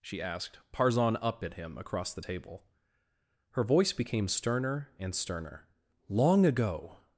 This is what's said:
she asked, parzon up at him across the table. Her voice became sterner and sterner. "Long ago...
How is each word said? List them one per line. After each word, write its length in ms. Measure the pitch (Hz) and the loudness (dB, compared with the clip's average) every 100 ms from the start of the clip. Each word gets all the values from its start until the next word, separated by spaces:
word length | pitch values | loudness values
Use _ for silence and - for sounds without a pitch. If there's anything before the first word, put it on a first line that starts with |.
she 200 | - 92 | -10 -8
asked, 380 | 90 87 - - _ | -6 -6 -10 -14 _
parzon 440 | - 127 120 113 113 | 0 2 4 2 2
up 220 | 117 - | -2 -4
at 100 | 87 | -10
him 240 | 90 82 82 | -8 -12 -12
across 360 | - 90 90 | -6 -6 -6
the 100 | - | -8
table. 440 | 87 92 - 90 _ _ _ _ _ _ _ _ _ | -6 -8 -8 -16 _ _ _ _ _ _ _ _ _
Her 140 | - | -2
voice 280 | 110 151 196 | 4 4 4
became 360 | - 117 113 98 | 0 -2 0 0
sterner 640 | - 120 123 131 143 139 _ | 0 0 0 0 -4 -6 _
and 160 | 95 | -6
sterner. 540 | 90 - 85 78 69 _ _ _ _ - | -4 -4 -6 -8 -14 _ _ _ _ -4
"Long 380 | 101 143 196 180 | 2 6 6 6
ago... 520 | 123 110 80 - - _ | 4 0 -2 -8 -18 _